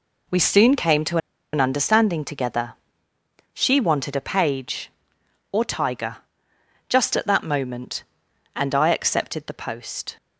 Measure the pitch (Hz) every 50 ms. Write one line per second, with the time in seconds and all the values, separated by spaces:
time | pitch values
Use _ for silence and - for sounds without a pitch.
0 | _ _ _ _ _ _ 185 185 - - - 202 220 247 277 - - 165 156 151
1 | 156 - 170 170 - _ _ _ _ _ - 147 135 131 131 143 - - 214 220
2 | 226 202 175 156 143 - 147 135 127 120 - 120 117 117 - _ _ _ _ _
3 | _ _ _ _ _ _ _ _ _ _ _ - - - 262 285 226 175 151 139
4 | - 147 135 139 - - - 196 175 151 139 135 131 - - - - - _ _
5 | _ _ _ _ _ _ _ _ _ _ - 214 233 226 - - 151 131 123 -
6 | 113 113 113 - _ _ _ _ _ _ _ _ _ _ _ _ _ _ - 262
7 | 247 - - - - - 202 190 - 160 147 139 131 127 123 123 123 117 - -
8 | - _ _ _ _ _ _ _ _ _ _ 208 143 139 139 139 151 165 - -
9 | - - - - - - - 156 - - - - - 135 113 120 - - - -
10 | - - - _ _ _ _